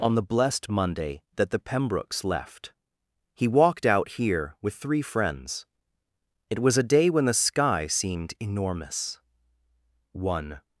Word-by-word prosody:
On 115 0 +3
the 115 - +2
blessed 125 +7 +1
Monday 85 -8 -3
that - - 0
the - - 0
Pembrokes 130 -5 -3
left, - - -6 0.6
he 120 - +1
walked 150 +5 +5
out 100 -5 +4
here 85 -10 -2
with 105 0 -4
three 145 +6 -2
friends. 80 - -3 0.8
It 110 - -3
was 125 +1 +4
a 130 -3 +2
day 155 +5 +6
when 155 -4 +3
the 120 -2 +2
sky 105 - +3
seemed 85 +1 -2
enormous. 95 -5 -4 0.9
One 80 -6 -5
105 Hz, 140 wpm, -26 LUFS, 85-130 Hz, 0.9 s, day